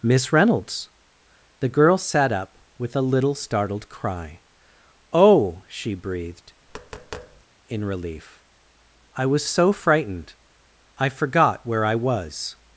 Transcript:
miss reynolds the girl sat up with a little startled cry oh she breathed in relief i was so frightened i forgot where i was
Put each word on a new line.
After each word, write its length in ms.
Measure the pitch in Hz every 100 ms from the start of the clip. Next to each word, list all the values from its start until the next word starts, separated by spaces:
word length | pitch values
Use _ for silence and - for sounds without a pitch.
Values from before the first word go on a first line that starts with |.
miss 300 | 117 127 -
reynolds 560 | 156 214 131 - - - _ _ _ _ _ _ _
the 100 | 131
girl 260 | 143 156
sat 360 | 185 - 151 135
up 260 | 98 95 _ _ -
with 160 | 120
a 80 | 139
little 320 | 131 131 135
startled 520 | 139 - 107 101 101 -
cry 540 | - 110 90 80 80 _ _ _ _ _ _ _
oh 500 | 165 202 185 98 85 -
she 260 | - 120
breathed 600 | 92 95 90 85 87 - _ _ - - - - - - - _ _ _
in 160 | 110
relief 580 | 101 95 87 78 - - _ _ _ _ _ _ _ -
i 80 |
was 220 | 131 147 -
so 260 | - 180
frightened 640 | 196 - 156 110 90 - - _ _ _ _ _ -
i 100 | 135
forgot 560 | - 143 165 147 -
where 220 | 123 110 110
i 80 |
was 600 | 113 127 117 80 - - - _